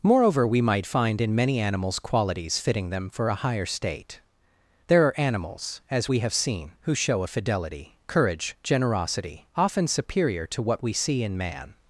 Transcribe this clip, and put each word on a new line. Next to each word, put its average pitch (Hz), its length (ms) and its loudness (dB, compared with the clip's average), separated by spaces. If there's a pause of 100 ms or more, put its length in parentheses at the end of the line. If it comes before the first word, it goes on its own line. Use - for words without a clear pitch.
Moreover, 196 440 6
we 120 140 4
might 101 260 2
find 113 340 0
in 110 140 2
many 127 240 2
animals 95 400 -2
qualities 92 600 -2
fitting 104 300 -2
them 95 220 -6
for 113 180 -2
a 104 60 -2
higher 107 320 -4
state. - 520 -8 (680)
There 170 200 6
are 135 120 0
animals, 110 600 -4 (100)
as 123 180 0
we 131 120 2
have 113 160 -2
seen, 87 380 -4 (100)
who 160 120 -2
show 117 280 0
a 90 60 -4
fidelity, 87 680 -4 (100)
courage, 98 560 0
generosity, 120 840 0 (100)
often 175 320 2
superior 104 600 -2
to - 120 -6
what 110 220 0
we 117 100 0
see 131 320 0
in 98 140 -2
man. 92 380 -6 (140)